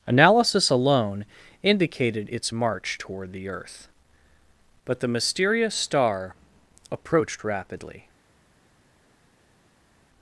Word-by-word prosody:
Analysis 200 - +6
alone 125 -7 +1 0.4
indicated 140 - 0
its 120 -1 -4
march 115 -1 -4
toward 95 -1 -12
the 95 0 -12
earth. 95 -2 -13 1.0
But 125 - -4
the 125 - -3
mysterious 200 - +1
star 95 - -1 0.6
approached - - -2
rapidly. - - -9
120 Hz, 80 wpm, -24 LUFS, 100-170 Hz, 1.0 s, Analysis